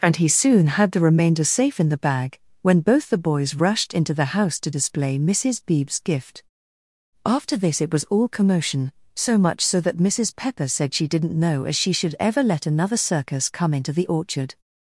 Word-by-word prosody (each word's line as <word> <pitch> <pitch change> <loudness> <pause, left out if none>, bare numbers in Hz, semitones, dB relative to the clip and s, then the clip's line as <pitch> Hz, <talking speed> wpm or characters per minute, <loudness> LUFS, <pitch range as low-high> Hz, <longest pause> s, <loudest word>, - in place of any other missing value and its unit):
And 175 -3 +4
he 165 0 +2
soon 195 - +5
had 195 +5 +2
the 190 - +1
remainder 165 -1 +4
safe 255 - +1
in 165 -3 +2
the 150 - -1
bag, 135 -3 -3 0.2
when 185 -1 +5
both 255 - +2
the 225 - +1
boys 150 -4 -1
rushed 180 +9 0
into 160 -2 -1
the 145 -2 -1
house 200 -6 0
to 155 - -4
display 140 -1 -2
Missus 200 - 0
Beebe's 145 -5 -2
gift. 155 -9 -6 0.8
After 280 +6 -1
this, 165 -6 -1
it 150 - -2
was 155 -1 0
all 220 +4 +1
commotion; 160 -10 0 0.2
so 235 -4 +1
much 170 -4 +2
so 180 -2 +2
that 175 0 -3
Missus 200 +4 +1
Pepper 230 - -6
said 140 +2 -1
she 160 - 0
didn't 165 +1 -2
know 155 -5 0
as 150 - -2
she 185 - +1
should 165 -2 -1
ever 225 +7 +1
let 175 - 0
another 170 +9 0
circus 145 - -1
come 170 -3 -2
into 140 +2 -4
the 180 +5 -2
orchard. 160 -5 -4
165 Hz, 200 wpm, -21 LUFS, 150-195 Hz, 0.8 s, soon